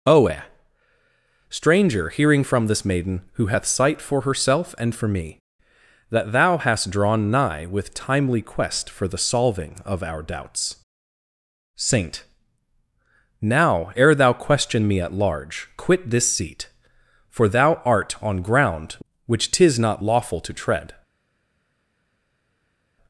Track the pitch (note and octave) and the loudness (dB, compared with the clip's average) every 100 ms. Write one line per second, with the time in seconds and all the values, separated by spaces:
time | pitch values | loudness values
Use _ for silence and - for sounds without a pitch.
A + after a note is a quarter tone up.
0 | - D#3 G2+ D2+ - _ _ _ _ _ | 6 6 4 -2 -14 _ _ _ _ _
1 | _ _ _ _ _ - D3+ F3+ G3 G#2 | _ _ _ _ _ -2 2 4 4 2
2 | D#2+ - D3 C#3+ C3+ B2+ A2 G#2+ G2+ F2+ | -2 2 4 4 4 0 2 0 0 -2
3 | F2+ F#2 - - G#2 G2+ - - C3+ D#3 | -2 -6 -6 -2 0 0 -2 0 0 0
4 | - C#3 C3 C3 - D3 F3 - A#2 A#2 | -4 -2 -2 0 0 0 -2 -4 -4 -2
5 | A2 F#2+ D#2+ - _ _ _ _ _ _ | -2 -2 -6 -16 _ _ _ _ _ _
6 | _ A2+ G#2+ A#2+ F3 E3+ C3 A2 G2 G2 | _ -2 0 2 2 2 0 0 -2 0
7 | G2+ A2 G#2 B2+ B2+ D#2 E2+ G2+ - - | 2 2 2 0 0 -4 -6 -6 -6 -12
8 | - C#3 C3+ A#2 - - F2 - - - | -4 0 0 -2 -4 -6 -4 -6 -10 -8
9 | F#2+ F#2 - A#2+ B2 F#2+ D2+ D#2+ - F#2 | -6 -4 -2 0 0 -2 -10 -14 -8 -6
10 | E2 D#2+ D#2 D#2+ C2 - - - _ _ | -6 -10 -10 -10 -10 -8 -8 -10 _ _
11 | _ _ _ _ _ _ _ - - B2 | _ _ _ _ _ _ _ -8 -2 0
12 | E2 - _ _ _ _ _ _ _ _ | -2 -10 _ _ _ _ _ _ _ _
13 | _ _ _ _ G#2+ C3 E3 F2+ E2 A#2+ | _ _ _ _ -2 2 2 0 -2 4
14 | C#3 C#3+ B2+ A#2+ - C#3+ - A#2 G#2 F#2+ | 4 6 4 2 0 0 2 0 2 0
15 | F2 F#2+ G2 D2+ D2 - - - - F#3 | -2 -2 -2 -2 -8 -14 -16 -8 0 0
16 | A#2+ A#2+ - - D#2+ - - _ _ _ | 0 0 0 -2 -8 -10 -16 _ _ _
17 | _ _ _ - G#2+ A#2 D3 E3 B2 G#2+ | _ _ _ 0 2 4 2 2 2 0
18 | - - G#2+ F#2+ F#2 B2+ B2+ E2 D#2 - | 0 -8 -4 -4 0 2 2 -2 -10 -16
19 | - _ - A2+ - - F3 A#2 A2+ G2+ | -20 _ -4 -4 -2 4 4 4 0 0
20 | G2+ A#2 - E2 - - - F2+ D#2+ - | 0 0 -2 -8 -8 -8 -4 -4 -6 -20
21 | _ _ _ _ _ _ _ _ _ _ | _ _ _ _ _ _ _ _ _ _
22 | _ _ _ _ _ _ _ _ _ _ | _ _ _ _ _ _ _ _ _ _